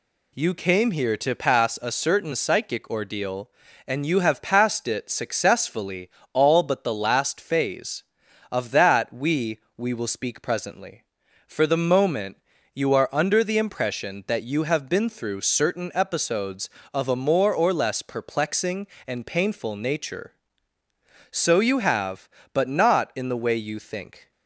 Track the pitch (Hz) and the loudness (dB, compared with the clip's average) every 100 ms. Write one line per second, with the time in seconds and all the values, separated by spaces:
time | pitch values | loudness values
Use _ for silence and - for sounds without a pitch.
0 | _ _ _ - 165 180 180 185 233 160 | _ _ _ -4 -2 0 2 2 2 0
1 | 120 107 135 117 147 123 117 - 120 - | 0 0 -2 0 4 4 4 -2 -6 -4
2 | 160 202 160 139 - 185 220 117 - 113 | 0 0 -2 -6 0 0 0 -8 -4 -6
3 | 101 104 98 95 110 _ - - - 139 | -6 -6 -6 -6 -10 _ -20 -20 -8 -6
4 | 143 185 180 139 - 196 214 - - 107 | 0 2 2 0 2 4 4 0 -4 -4
5 | - - 120 - 180 233 - 113 98 95 | -4 -8 -6 0 2 2 -2 -6 -6 -8
6 | 90 _ _ 131 143 165 147 135 123 107 | -12 _ _ 2 6 6 2 -4 -4 -2
7 | 107 127 139 - - 165 120 85 - - | 2 2 0 -10 -4 -2 -2 -6 -12 -14
8 | _ _ _ _ _ 127 117 135 175 127 | _ _ _ _ _ -4 2 4 6 6
9 | 110 120 151 151 113 110 _ - 123 117 | 0 -4 -2 0 -2 -6 _ -6 -4 -2
10 | 117 - 127 113 - 110 101 98 95 104 | -4 -4 -6 -6 -4 -4 -4 -14 -16 -18
11 | _ _ _ _ _ - 156 165 170 185 | _ _ _ _ _ 0 2 2 4 4
12 | 196 127 98 - _ _ _ 139 139 135 | 4 0 -6 -12 _ _ _ -2 2 4
13 | 135 143 185 214 214 214 220 - 110 - | 4 2 2 2 2 0 -2 -2 -2 -2
14 | 101 98 - 117 113 147 156 160 135 185 | -8 -10 -4 -4 -2 -2 0 -2 0 -2
15 | 226 - 110 98 - - 156 - 180 175 | -2 -4 -6 -4 -2 0 -2 -2 -6 -4
16 | - 165 - 110 98 95 - - - 139 | -2 -4 -4 -4 -4 -8 -14 -14 -8 -4
17 | 131 127 139 175 202 160 170 170 113 - | -2 0 2 2 2 2 0 2 -2 -2
18 | - 120 - - 151 - 180 185 202 - | -8 -10 -4 -2 -2 -2 -4 -6 -10 -16
19 | - 123 117 170 202 208 113 104 120 151 | -10 -8 -4 -2 -2 -2 -6 -4 -4 -4
20 | - 90 - _ _ _ _ _ _ _ | -6 -12 -14 _ _ _ _ _ _ _
21 | _ - - - - 170 233 269 190 113 | _ -20 -12 -4 2 4 4 2 2 0
22 | 95 95 _ _ - 139 127 143 226 160 | -2 -8 _ _ -4 -2 0 2 4 4
23 | - - 127 123 120 117 107 107 - 104 | 0 -6 -4 -2 0 0 -2 -8 -8 -10
24 | 90 - _ _ | -10 -18 _ _